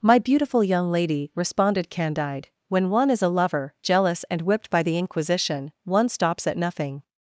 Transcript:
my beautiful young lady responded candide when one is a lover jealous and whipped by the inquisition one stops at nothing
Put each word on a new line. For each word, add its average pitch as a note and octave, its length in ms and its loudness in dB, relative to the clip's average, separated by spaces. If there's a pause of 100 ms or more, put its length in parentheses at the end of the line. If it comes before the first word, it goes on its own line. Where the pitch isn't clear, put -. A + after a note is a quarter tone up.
my A3+ 140 6
beautiful B3+ 460 2
young F3+ 280 0
lady D#3+ 440 -2
responded G3 560 0
candide D3 560 -4 (220)
when F#3 200 0
one B3+ 220 2
is A#3 100 0
a F3+ 80 2
lover F3 540 -2
jealous F3+ 480 2
and E3+ 100 -2
whipped G3+ 300 -2
by F3 100 2
the E3 160 0
inquisition F3 760 -4 (120)
one G#3 240 2
stops - 380 -2
at - 100 -2
nothing C#3+ 460 -4 (220)